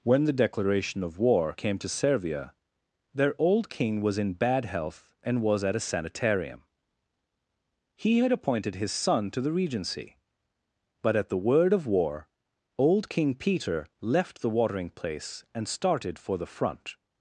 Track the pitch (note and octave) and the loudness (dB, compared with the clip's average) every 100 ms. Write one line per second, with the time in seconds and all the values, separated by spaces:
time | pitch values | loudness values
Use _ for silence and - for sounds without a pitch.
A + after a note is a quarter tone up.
0 | A#2 C3+ D3+ C3 A2+ - G2 G2+ - G2 | 4 4 4 2 2 2 2 0 0 -4
1 | F2 E2 A#2+ G2+ D#2 - A2 G2 - - | -6 0 4 4 2 -2 -4 -4 -4 -2
2 | C#3+ C3 F2 D2 C2 _ _ _ _ _ | 0 0 -2 -6 -8 _ _ _ _ _
3 | _ C3+ C#3 - E3 G#3+ G#3 - A#2 G#2+ | _ 0 0 2 2 2 0 -2 -2 2
4 | G#2 G2+ G2+ F2+ A#2+ C3 A2 F2 D#2+ - | 0 0 -2 0 0 0 -2 -6 -6 -10
5 | _ _ A#2+ B2 G#2+ G#2 G2 A2 - F2 | _ _ -4 0 2 2 0 -2 -2 -4
6 | D#2+ - A#2 G2+ C#2+ A#1+ _ _ _ _ | -6 -2 0 0 -2 -10 _ _ _ _
7 | _ _ _ _ _ _ _ _ _ _ | _ _ _ _ _ _ _ _ _ _
8 | G#3+ A#3 B3 B3 - A#2 G2+ F#2 G#2 - | 2 2 2 0 0 0 -2 -4 -6 -2
9 | - C#3+ G2+ - C3+ E3+ F3+ A#2 E2+ - | 2 2 0 -2 -2 -2 -2 -2 -6 -8
10 | - _ _ _ _ _ _ _ _ _ | -12 _ _ _ _ _ _ _ _ _
11 | A2+ G#2+ G2 F#2+ G#2 C#3+ F#3 G3 C3+ F#2+ | 0 2 0 -2 2 4 4 2 2 2
12 | D#2+ D2+ - _ _ _ _ - C#3+ G3+ | 2 -4 -12 _ _ _ _ 2 4 4
13 | - - D3 C3 G3 F3+ - D#2+ D2 _ | 0 -2 0 0 0 0 -2 -4 -6 _
14 | G#2+ D#3 F3+ - A#2+ A2+ A2 G2 E2+ - | 0 0 -2 -4 -2 0 0 -2 -6 -6
15 | E2+ D2+ - - _ A#2 A2 - F#3+ C#3+ | -6 -6 -10 -16 _ -8 -8 -2 0 0
16 | F#2 D#2+ - F#2+ E2+ - C3+ C2 - - | -2 -8 -4 -4 -4 -4 -4 -4 -16 -18
17 | _ _ | _ _